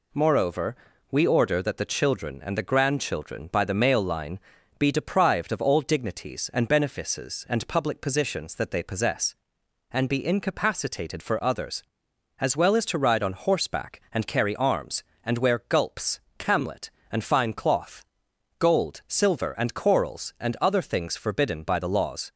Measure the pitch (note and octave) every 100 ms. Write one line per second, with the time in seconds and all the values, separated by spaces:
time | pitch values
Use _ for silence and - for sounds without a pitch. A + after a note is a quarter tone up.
0 | _ C#3+ D#3 C#3 F2+ F2+ F2+ - _ _
1 | _ C#3 E3 D#3 G#2 F2+ G2 - G#2+ -
2 | C#3+ A#2 D#2 C2+ - G2+ - C3+ C3+ C#3+
3 | - E2 - A1 D#2 G#2+ G2 G2 B2+ B2
4 | F#2+ D#2+ D2+ F#2 _ _ _ _ C#3+ C#3+
5 | - G3 E3 G2 - G#2+ - D3+ C#3 D3+
6 | A#2 - D2 B1+ - B2 A#2 D3+ D3 -
7 | D#2+ - B1 - - A#2+ - F3 D3+ -
8 | C#3+ C3+ C#3+ D#2 D#2 - A2 F2+ - F#2+
9 | A2+ - - - _ _ _ _ _ B2+
10 | C3 C#3 - G3 G3 - G#3+ - - -
11 | E2 E2+ - A2 A#2+ B2 C2+ - _ _
12 | _ _ _ _ C3+ C#3 F3+ A3 - D#3+
13 | C3 A2+ G2+ F#2+ - F#3+ - D2 - -
14 | _ A2+ - C3+ G#2 G#2 C3 F2+ A#1+ -
15 | _ _ A2+ A#2+ B2+ A#2+ _ D#3+ G#2 -
16 | - - _ _ - G3 C3 - - _
17 | _ A2+ - C#3+ A#2 - D#3+ G#2+ - -
18 | _ _ _ _ _ _ E3 D#3 D#2+ -
19 | _ - G3+ E3 D#2+ D2+ A#2+ - G#3 E3
20 | D#2+ - - _ A#2 A2+ F#3 F#3+ - G2+
21 | E2+ - A2 G2+ C#3 D#2 D#2+ F2+ F2+ G2
22 | D#2 C2 -